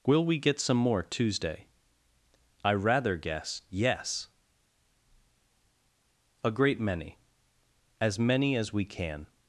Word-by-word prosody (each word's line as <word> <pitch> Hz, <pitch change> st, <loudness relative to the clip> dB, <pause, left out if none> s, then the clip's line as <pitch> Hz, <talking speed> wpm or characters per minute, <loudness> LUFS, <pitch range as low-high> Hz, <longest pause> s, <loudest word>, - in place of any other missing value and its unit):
Will 155 Hz, +5 st, +6 dB
we 165 Hz, -2 st, +2 dB
get 145 Hz, 0 st, +2 dB
some 130 Hz, -3 st, +3 dB
more 120 Hz, -6 st, +2 dB
Tuesday. 100 Hz, -10 st, -2 dB, 1.0 s
I 100 Hz, 0 st, +4 dB
rather 110 Hz, 0 st, +2 dB
guess 80 Hz, -1 st, -5 dB
yes. -, -, -1 dB, 2.1 s
A 115 Hz, -, +3 dB
great 135 Hz, +4 st, +3 dB
many. 90 Hz, -9 st, -4 dB, 0.8 s
As 110 Hz, -2 st, +1 dB
many 130 Hz, +3 st, +3 dB
as 110 Hz, -1 st, -2 dB
we 105 Hz, -2 st, -1 dB
can. 80 Hz, -6 st, -8 dB
110 Hz, 115 wpm, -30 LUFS, 95-130 Hz, 2.1 s, Will